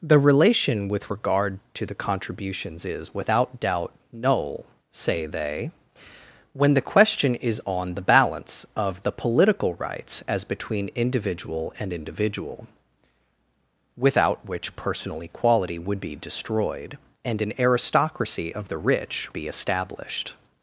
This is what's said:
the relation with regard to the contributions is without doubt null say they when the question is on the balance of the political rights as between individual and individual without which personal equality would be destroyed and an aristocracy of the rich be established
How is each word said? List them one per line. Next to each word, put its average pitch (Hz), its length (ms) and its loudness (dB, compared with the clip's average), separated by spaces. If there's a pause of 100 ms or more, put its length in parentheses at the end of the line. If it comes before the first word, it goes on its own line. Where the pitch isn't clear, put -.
the 156 140 6
relation 139 680 6
with 101 240 -2
regard 98 480 0 (160)
to 107 100 -4
the 101 80 -8
contributions 95 920 -6
is 82 280 -6
without 113 460 0
doubt 87 340 -2 (180)
null 113 540 0 (260)
say 85 360 -2
they 78 460 -4 (800)
when 143 200 4
the 135 80 4
question 160 540 4
is 117 320 -2
on 92 260 -2
the 92 80 -6
balance 92 640 2 (100)
of 98 280 -2
the 104 80 0
political 117 640 2
rights - 520 -8
as 98 160 -2
between 101 520 -4
individual 95 840 -2
and 98 160 -4
individual 82 760 -4 (1300)
without 117 480 4
which - 320 -8
personal 90 460 -4
equality 90 560 2
would 95 220 -2
be 78 160 -6
destroyed 76 840 -4 (260)
and 113 160 -2
an 107 200 -2
aristocracy 123 960 0
of 104 140 -8
the 80 100 -4
rich - 540 -2
be 78 140 -6
established - 880 -4 (280)